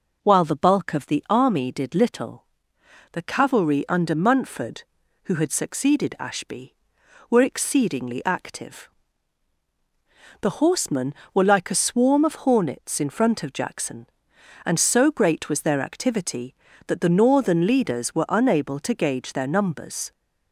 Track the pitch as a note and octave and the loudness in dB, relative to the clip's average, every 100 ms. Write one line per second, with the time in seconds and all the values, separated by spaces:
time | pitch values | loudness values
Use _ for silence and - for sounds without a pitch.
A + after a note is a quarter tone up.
0 | _ _ G3+ F#3+ D#3 D3 F3+ F#3+ - D3 | _ _ 4 4 4 2 4 2 0 -8
1 | - D3 - A3 C4 E3+ B2+ B2+ C3+ E3+ | -2 -4 0 2 2 0 -4 -6 -4 0
2 | A#3 - A2+ A#2+ _ _ _ _ _ - | 0 0 -12 -12 _ _ _ _ _ -20
3 | _ - - - C4+ A#3+ D#3+ C#3+ - F3+ | _ -12 -6 0 2 2 2 0 0 -2
4 | E3+ D#3 G3+ C4+ - - A#2 - - _ | 0 2 2 2 -2 -8 -10 -10 -20 _
5 | _ _ - E3+ D#3 - D#3 - C#4 D4 | _ _ -6 -2 -2 -4 -6 -2 0 0
6 | C#3 - C3 - - A#2 C3 _ _ _ | -2 -6 -10 -10 -12 -16 -16 _ _ _
7 | _ - _ A#3 C4 - - C#4+ G#3 C3+ | _ -20 _ 2 2 -2 0 0 0 -2
8 | B2 B2 - F3+ - - - - - _ | -6 -4 -4 -4 -8 -14 -16 -16 -20 _
9 | _ _ _ _ _ _ _ _ _ _ | _ _ _ _ _ _ _ _ _ _
10 | _ _ - - G#3 - D#4+ F4+ - C3+ | _ _ -20 -4 -4 2 2 2 -2 -2
11 | C3 - - G3 F#3+ G3+ - G3 - A#3+ | -4 -8 -4 0 4 2 2 -4 -2 2
12 | B3+ C#4+ D#4 - C4+ A#3+ D#3+ - - - | 4 4 2 0 2 2 2 -6 -10 -6
13 | C#3+ - A3+ A3 D3 - B2+ - - A#2 | -6 0 0 0 -6 -6 -8 -8 -12 -12
14 | A#2 _ _ _ - - - E3+ - A#3 | -18 _ _ _ -20 -10 -2 0 2 4
15 | D4 - F#3 D3+ - D3 D#3+ C#3+ - - | 4 4 2 2 -4 -2 0 -2 -2 -4
16 | B3+ A3+ - A#2+ B2 _ _ - - F3 | -2 -2 -6 -8 -10 _ _ -20 -8 -2
17 | F3+ F3 A#3+ C#4 G#3+ E3+ F3+ C4+ - A#2+ | 2 4 4 4 2 2 2 0 0 -4
18 | A#2+ D#3+ - G3+ B3+ E3 C#3 C#3 - A#3+ | -4 -4 0 2 2 2 -2 -8 -6 -2
19 | D#3 C3 - - C3 F#3 G3 C#3+ - - | -2 -2 -6 -6 -2 0 0 -4 -10 -12
20 | - _ _ _ _ | -12 _ _ _ _